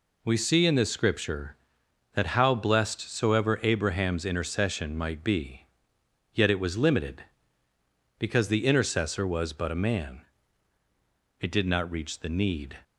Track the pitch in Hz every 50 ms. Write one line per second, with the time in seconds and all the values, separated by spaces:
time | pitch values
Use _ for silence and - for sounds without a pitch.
0 | _ _ _ _ _ 117 113 113 - - 160 165 175 170 151 131 110 - - -
1 | - 104 85 - - - 80 71 71 71 - _ _ _ _ _ _ _ _ _
2 | _ _ _ 101 101 85 87 117 127 135 131 110 98 104 107 110 110 - - -
3 | - - - - - 110 107 110 104 113 110 - - 110 113 104 101 101 85 95
4 | 98 92 90 85 85 98 87 87 82 - - - 104 92 - - 87 76 76 80
5 | 82 80 80 76 80 113 104 82 71 65 67 - _ _ _ _ _ _ _ _
6 | _ _ _ _ _ _ _ - 107 101 101 95 95 90 85 110 135 165 151 92
7 | 73 69 67 - - _ _ _ _ _ _ _ _ _ _ _ _ _ _ _
8 | _ _ _ _ 117 104 - 123 107 92 107 110 113 131 143 139 107 - - -
9 | 82 78 - - 98 92 85 82 85 80 76 - 85 78 82 87 95 113 120 95
10 | 76 67 64 64 - _ _ _ _ _ _ _ _ _ _ _ _ _ _ _
11 | _ _ _ _ _ _ _ _ - 90 87 107 95 92 87 90 85 85 85 82
12 | 78 - - - - 82 80 92 104 98 87 73 71 69 80 - - _ _